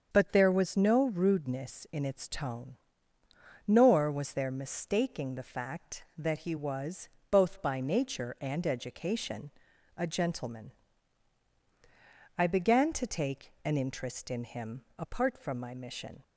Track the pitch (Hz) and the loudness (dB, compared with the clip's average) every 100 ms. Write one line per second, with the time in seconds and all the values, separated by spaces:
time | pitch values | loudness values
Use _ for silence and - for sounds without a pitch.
0 | _ 208 190 196 190 185 185 - 202 240 | _ 2 4 6 6 4 2 2 4 4
1 | 269 180 190 196 131 127 139 - - 151 | 2 2 2 2 0 -6 -8 -14 -8 -4
2 | 139 - - - 139 117 127 131 _ _ | -4 -6 -10 -6 -6 -6 -12 -18 _ _
3 | _ _ _ _ - - - 214 254 165 | _ _ _ _ -20 -10 4 8 8 8
4 | 147 143 143 - 135 131 139 - - 202 | 4 -2 -4 -4 -4 -4 -8 -10 -2 0
5 | 262 - 135 131 - 131 123 160 _ - | 0 -4 -6 -6 -8 -8 -8 -10 _ -18
6 | - - 156 151 170 156 147 135 143 190 | -16 -6 -4 -4 -4 -4 -4 -4 -6 -8
7 | - _ _ 202 180 - 147 131 131 202 | -16 _ _ 4 4 0 -2 -2 0 0
8 | 262 - 120 - 135 147 170 127 - - | 0 -6 -8 -6 -4 -2 -2 -2 -6 -8
9 | 170 220 - 107 147 _ _ _ _ - | -4 -4 -6 -10 -10 _ _ _ _ -8
10 | 175 - 170 - 123 113 110 _ _ _ | -4 0 -2 -2 -8 -8 -16 _ _ _
11 | _ _ _ _ _ _ _ _ _ _ | _ _ _ _ _ _ _ _ _ _
12 | - - - - 175 190 175 240 311 - | -20 -20 -12 0 2 2 4 4 4 0
13 | 226 - 139 135 - _ 147 147 131 - | -6 -2 -4 -4 -12 _ -2 0 -2 -4
14 | 127 - - 120 117 123 113 123 _ - | -8 -10 -8 -6 -6 -8 -8 -10 _ -12
15 | 170 - 254 - - 123 123 127 123 - | -8 -2 -2 -2 -8 -6 -8 -12 -12 -12
16 | - - _ | -12 -16 _